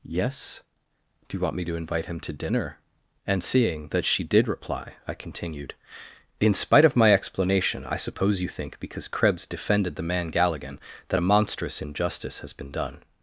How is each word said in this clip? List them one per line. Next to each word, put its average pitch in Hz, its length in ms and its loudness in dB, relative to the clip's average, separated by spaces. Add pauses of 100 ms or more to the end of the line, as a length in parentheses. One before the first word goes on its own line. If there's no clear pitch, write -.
"Yes. 90 580 -2 (640)
Do - 100 -6
you 85 40 -2
want 87 140 0
me 90 100 -4
to 85 100 -4
invite 82 320 -4
him 85 140 -6
to - 120 -8
dinner?" 82 460 -4 (480)
and 98 160 0
seeing 82 460 2
that 90 140 0
she - 200 0
did 107 240 4
reply 73 460 -6 (140)
I 82 60 -6
continued: 78 640 -8 (640)
"In 107 160 4
spite 139 300 6
of 147 100 4
my 110 180 8
explanation 92 720 0
I - 120 -4
suppose 98 440 0
you 90 60 -2
think, - 320 -8
because - 280 -6
Krebs - 380 2
defended 92 500 -2
the 87 80 -6
man 85 280 -2
Galligan, 78 480 0 (300)
that 82 100 0
a 82 40 2
monstrous 101 600 2
injustice 78 580 -2
has - 120 -8
been 69 180 -10
done." 67 320 -6 (200)